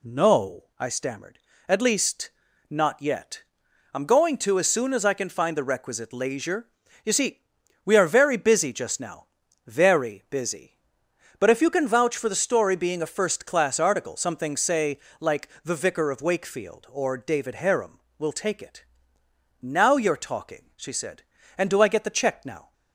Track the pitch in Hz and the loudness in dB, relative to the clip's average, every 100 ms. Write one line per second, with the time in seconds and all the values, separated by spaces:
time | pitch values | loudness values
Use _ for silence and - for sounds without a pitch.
0 | 120 123 202 160 95 - _ _ 131 - | -8 2 4 4 2 -12 _ _ -8 -6
1 | 139 104 98 _ _ _ - 196 247 208 | -8 -10 -18 _ _ _ -2 0 2 2
2 | - - - _ _ _ _ 147 151 - | -2 -4 -14 _ _ _ _ -2 -2 0
3 | 143 123 - - _ _ _ _ _ 135 | -4 -4 -8 -18 _ _ _ _ _ -10
4 | 143 254 339 277 202 190 165 226 262 254 | 4 4 4 -2 -2 0 0 0 -2 0
5 | 202 190 190 - 170 151 131 127 - 113 | 0 -2 -6 -2 -2 -2 -2 -4 -6 -10
6 | 113 123 131 135 160 202 240 _ _ _ | -10 -6 -6 -6 -6 -6 -8 _ _ _
7 | - 208 247 - _ _ _ _ - 214 | -2 0 -2 -4 _ _ _ _ 4 4
8 | 170 226 285 233 214 220 147 110 117 - | 6 4 4 2 4 4 2 -6 -8 -8
9 | 110 82 _ _ _ _ - 113 185 170 | -10 -16 _ _ _ _ -10 4 6 6
10 | 120 98 _ 139 120 82 - _ _ _ | 0 -10 _ -6 -4 -8 -16 _ _ _
11 | _ _ _ _ 202 226 330 359 262 233 | _ _ _ _ 4 4 2 2 2 2
12 | 240 - 226 196 - 233 202 185 180 180 | 2 0 -4 -4 0 0 2 0 -2 -4
13 | 156 - 175 - - 175 143 - 170 196 | -6 -4 -4 -4 -2 0 0 0 0 0
14 | - - 180 160 156 143 - 165 151 135 | -4 -6 -6 -4 -6 -4 -2 0 -2 -6
15 | - _ 160 147 - - 156 165 180 170 | -14 _ -4 -4 -6 -16 -8 -2 -2 0
16 | 156 131 160 175 - - 90 - - 135 | -4 -2 -2 -2 -4 -12 -12 -18 -14 -6
17 | 135 127 - 151 127 113 175 165 90 _ | -4 -4 -2 -2 -2 -4 0 0 -4 _
18 | _ _ 151 - 214 208 - - _ _ | _ _ -8 -4 -6 -8 -14 -20 _ _
19 | _ _ _ _ _ _ 127 156 220 285 | _ _ _ _ _ _ -4 4 4 4
20 | 208 147 - 113 - - _ _ - 127 | 2 -2 -4 -8 -8 -20 _ _ -10 -8
21 | 107 76 _ _ _ - 196 196 208 214 | -10 -14 _ _ _ -4 0 4 4 4
22 | 208 - 226 - 135 90 - _ _ | -2 0 -2 -2 -16 -16 -20 _ _